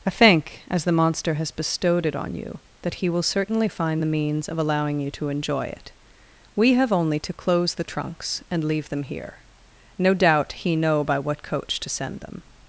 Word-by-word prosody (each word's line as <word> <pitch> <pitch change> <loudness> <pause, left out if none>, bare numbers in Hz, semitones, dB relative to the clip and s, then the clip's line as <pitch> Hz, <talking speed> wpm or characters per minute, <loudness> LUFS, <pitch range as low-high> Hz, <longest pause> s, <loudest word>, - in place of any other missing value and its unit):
I - - +2
think, 175 -7 +6
as 175 -4 -1
the 175 - +2
Monster 165 0 +2
has 155 0 -3
bestowed 175 +2 0
it 150 -2 0
on - - -5
you, - - -9 0.2
that 175 - -3
he 180 - -1
will 175 0 0
certainly 215 +5 +1
find 160 -4 -2
the 160 - 0
means 150 -1 -1
of 165 - -6
allowing 150 -1 0
you 140 -1 -3
to 145 +1 -5
enjoy 145 +1 -2
it. - - -12 0.6
We 230 +5 +6
have 255 -1 +3
only 160 -5 +2
to 180 - -7
close 175 -1 +1
the 170 - -3
trunks, 165 0 -5
and 170 -3 -1
leave 155 -1 -2
them 145 0 -4
here. 135 - -10 0.6
No 185 +1 +4
doubt 160 -6 +4
he 170 -3 -1
know 155 -2 +2
by 140 -1 +1
what 150 +1 -4
coach - - -3
to - - -7
send - - -4
them." - - -14
160 Hz, 210 wpm, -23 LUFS, 150-175 Hz, 0.6 s, think